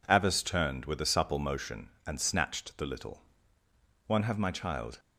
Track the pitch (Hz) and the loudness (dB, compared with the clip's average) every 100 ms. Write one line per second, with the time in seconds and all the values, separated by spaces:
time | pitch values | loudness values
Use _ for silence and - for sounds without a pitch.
0 | - 98 98 - - 90 76 65 71 73 | 6 4 6 0 0 2 2 0 -4 -2
1 | 78 90 78 71 71 69 - 55 - _ | 2 2 2 0 0 -2 -4 -10 -12 _
2 | - 73 - 92 - - - - 71 65 | -10 -4 0 0 0 -4 -10 -8 -6 -6
3 | 52 - _ _ _ _ _ _ _ _ | -10 -14 _ _ _ _ _ _ _ _
4 | - 110 110 104 95 - 90 67 57 57 | 2 2 2 0 0 -2 -2 -2 -4 -10
5 | _ | _